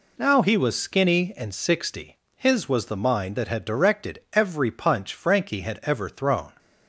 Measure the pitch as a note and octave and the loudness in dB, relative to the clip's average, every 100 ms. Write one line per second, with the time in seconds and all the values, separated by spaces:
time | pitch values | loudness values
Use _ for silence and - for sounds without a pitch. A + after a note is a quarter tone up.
0 | _ - C4 C#4 F3+ G#3+ B2 - - F#3+ | _ -4 2 4 4 2 2 0 -2 2
1 | F#3 F3 F3+ - A2 - - E3+ - - | 4 2 0 -6 -8 -6 0 0 -2 -10
2 | D2+ _ _ _ C4 B3+ - B2 G#2 G2 | -14 _ _ _ 0 0 0 -2 0 -2
3 | B2 A2+ F#2+ G#2 G#2+ A2+ F#2+ A2+ F#3+ G#3 | 0 0 -2 -4 -4 -4 -4 2 2 2
4 | - - _ G#3 G3+ D#3 B2 - - A2+ | -8 -12 _ 0 0 0 -2 2 0 0
5 | F#2+ - E3 G3 - G2+ F#2 A2 - B2+ | -4 -4 0 0 0 -6 -6 -6 -4 -4
6 | F#2 - C#3 A2 C#2+ _ _ _ | -4 -4 -2 -2 -4 _ _ _